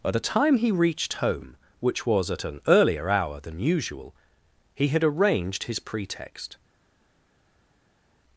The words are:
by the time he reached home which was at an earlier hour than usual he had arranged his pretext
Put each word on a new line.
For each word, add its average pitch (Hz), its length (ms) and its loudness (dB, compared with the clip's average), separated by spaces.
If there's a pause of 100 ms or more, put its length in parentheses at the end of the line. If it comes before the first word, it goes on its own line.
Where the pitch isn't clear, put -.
by 95 100 0
the 107 80 0
time 269 400 4
he 220 140 2
reached 170 420 0
home 71 420 -4 (240)
which - 260 0
was 95 260 2
at 87 120 -4
an 73 240 -6
earlier 101 420 4
hour 85 300 0
than 80 200 -10
usual 92 560 -2 (580)
he 143 140 0
had 156 160 2
arranged 147 600 0
his 117 160 -4
pretext - 800 -10 (1800)